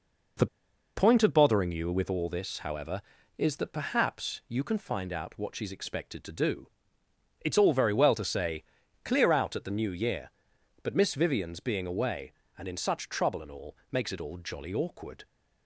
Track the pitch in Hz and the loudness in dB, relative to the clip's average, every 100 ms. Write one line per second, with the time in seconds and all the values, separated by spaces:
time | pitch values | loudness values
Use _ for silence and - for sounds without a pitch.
0 | _ _ _ - - _ _ _ _ - | _ _ _ 0 0 _ _ _ _ 4
1 | 208 247 208 151 147 104 90 82 85 90 | 6 6 6 6 6 6 2 0 0 0
2 | 90 92 85 87 95 - 78 76 73 95 | 0 0 0 -2 -6 -8 -6 -6 -4 -6
3 | _ _ _ - 156 - - 151 147 240 | _ _ _ -2 -2 -2 -6 -6 -4 -2
4 | 147 - - - _ 120 139 220 - 107 | -2 -4 -10 -10 _ -4 -2 -4 -2 -4
5 | 92 85 80 - 104 - 101 95 - 90 | -2 -4 -6 -6 -8 -6 -8 -6 -6 -8
6 | - 82 - 82 156 71 - _ _ _ | -8 -12 -12 -2 -2 -2 -10 _ _ _
7 | _ _ _ _ 151 202 202 131 113 107 | _ _ _ _ 0 6 6 6 4 6
8 | 143 110 98 104 87 80 _ _ _ _ | 4 4 -2 -2 -2 -4 _ _ _ _
9 | - 269 208 151 101 101 - 101 107 90 | -2 2 4 4 2 -4 -4 -2 -2 -2
10 | 117 82 65 _ _ _ _ _ - 117 | -2 -4 -8 _ _ _ _ _ -4 0
11 | 202 131 165 123 85 85 - 101 90 92 | 0 2 0 0 -2 -6 -4 -2 -2 -2
12 | 123 80 65 _ _ - 95 90 - 170 | -2 -4 -8 _ _ -10 -8 -4 -4 -4
13 | - - 165 90 73 69 73 _ _ 131 | -6 -2 -2 -2 -10 -12 -14 _ _ -4
14 | 123 85 76 87 87 78 78 104 170 - | -4 -6 -6 -8 -8 -8 -4 -4 -4 -6
15 | 73 - - _ _ _ | -14 -14 -20 _ _ _